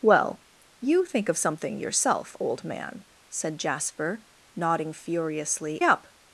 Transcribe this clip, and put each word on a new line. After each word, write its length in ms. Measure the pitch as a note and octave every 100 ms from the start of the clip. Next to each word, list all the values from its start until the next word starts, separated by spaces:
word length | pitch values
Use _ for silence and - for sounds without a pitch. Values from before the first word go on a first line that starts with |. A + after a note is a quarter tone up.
"Well, 420 | A3 F#3+ - - _ _ - _
you 260 | B3 F4
think 240 | F4+ A#3+ G3+
of 80 | D#3+
something 400 | E3+ D#3 - C#3+
yourself, 580 | - - C4+ - - -
old 240 | - A#2+
man," 420 | E3 - - G3 - _ _
said 300 | - E3 D#3
Jasper, 680 | D#3+ C#3 - - D#3 A3 - _ -
nodding 380 | - E3+ E3 D#3
furiously 920 | D3+ - E3+ D#3+ D3+ D3 - D#3 D#3
up." 240 | F4 G#3 - _ _